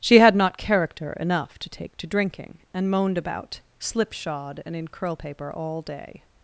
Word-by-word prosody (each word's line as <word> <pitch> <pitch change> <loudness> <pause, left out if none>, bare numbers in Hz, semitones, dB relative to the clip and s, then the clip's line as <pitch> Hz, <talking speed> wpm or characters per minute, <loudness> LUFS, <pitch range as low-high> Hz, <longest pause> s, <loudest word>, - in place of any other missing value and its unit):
She 240 - +10
had 225 -2 +11
not 190 -2 +3
character 165 -7 0
enough 170 -3 -2
to - - -8
take - - -12
to 175 - -9
drinking, 200 0 -2 0.2
and 185 +1 -1
moaned 190 -1 +1
about, - - -8 0.2
slipshod 150 -10 -4
and 170 - -8
in 165 0 -7
curl 170 +1 -5
paper 145 -2 -10
all 160 0 -6
day. 150 -2 -12
175 Hz, 175 wpm, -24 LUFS, 160-195 Hz, 0.2 s, had